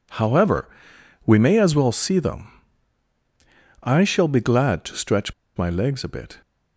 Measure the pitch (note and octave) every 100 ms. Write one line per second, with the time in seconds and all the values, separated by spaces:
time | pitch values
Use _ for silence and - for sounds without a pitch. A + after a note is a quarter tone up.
0 | _ - A2 C#3+ G#3 D2 - - - -
1 | - _ - G#2+ B2 A3 F#3+ D3 C3 -
2 | - F#3+ C#3+ - - _ _ _ _ _
3 | _ _ _ _ _ _ _ _ A#2 C#3+
4 | G3 - E3 C3+ A#2 A#2+ C3+ F2 - -
5 | - G2+ - - _ - F2 F2 B2+ C3
6 | - - - - _ _ _